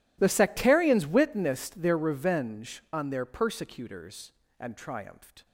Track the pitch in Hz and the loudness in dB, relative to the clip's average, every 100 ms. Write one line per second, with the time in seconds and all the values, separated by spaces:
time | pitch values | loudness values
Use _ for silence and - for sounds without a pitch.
0 | _ _ 190 - 196 - 240 311 330 233 | _ _ 2 4 2 4 4 6 6 4
1 | 147 208 302 214 165 127 - 190 170 165 | 4 2 4 0 -2 -2 -8 -4 0 0
2 | 160 139 175 170 117 107 113 - _ 160 | 0 0 0 0 -2 -8 -14 -16 _ -6
3 | 143 135 127 - 226 - 151 - 120 95 | -4 -4 -6 -2 -2 -2 -12 -10 -12 -12
4 | 82 - - _ _ _ 123 110 - 120 | -14 -16 -20 _ _ _ -12 -10 -10 -10
5 | 98 85 - - _ | -10 -18 -20 -20 _